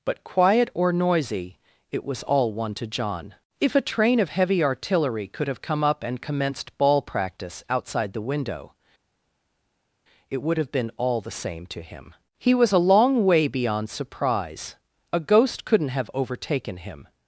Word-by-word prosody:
But - - -4
quiet 200 +6 +4
or 180 +1 +2
noisy, 165 - -1 0.3
it - - -4
was 135 -2 -6
all 130 -6 +1
one 110 0 -4
to 115 +2 -7
John. 105 -4 -5 0.2
If 280 0 +1
a 280 - +6
train 230 +2 +2
of 190 -8 +1
heavy 185 -1 +2
artillery 135 - 0
could 150 +7 -5
have 135 - -4
come 150 -2 -3
up 150 0 +1
and 125 +1 -5
commenced 140 -2 -4
ball 140 0 +4
practice 95 -4 -6
outside 115 -5 -2
the 110 +3 -6
window, 130 - -5 1.6
it 135 - -5
would 165 +1 0
have 150 -4 -2
been 125 -5 -2
all 125 -2 0
the 115 +3 -11
same 85 +1 -7
to 85 - -9
him. 85 - -17 0.2
He 250 - +3
was 240 -3 +4
a 180 -3 +4
long 220 +4 +6
way 165 -5 +5
beyond 110 -5 -2
surprise. - - -4 0.4
A 170 - +1
ghost 215 - +3
couldn't 205 - +2
have 130 -3 -4
overtaken 130 - -4
him. 90 - -14
140 Hz, 170 wpm, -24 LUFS, 115-180 Hz, 1.6 s, a